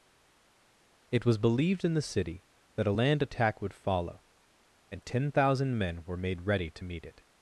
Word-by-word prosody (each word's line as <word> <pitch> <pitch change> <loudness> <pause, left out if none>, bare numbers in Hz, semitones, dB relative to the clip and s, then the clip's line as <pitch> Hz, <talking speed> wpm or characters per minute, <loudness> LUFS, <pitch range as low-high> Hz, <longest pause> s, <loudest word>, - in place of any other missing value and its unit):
It 120 -1 +1
was 120 -3 +4
believed 150 - +2
in 165 -2 +2
the 155 - +2
city 90 -6 -4 0.3
that 110 -1 -1
a 100 - +3
land 135 +8 +3
attack 115 -6 0
would 100 -1 -6
follow, 90 -4 -3 0.7
and - - -13
ten 135 +4 -1
thousand 135 -3 +3
men 85 -5 -3
were 90 +1 -7
made 90 -1 -4
ready 95 -5 0
to 90 - -14
meet 85 -3 -10
it. - - -19
110 Hz, 180 wpm, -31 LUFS, 90-135 Hz, 0.7 s, was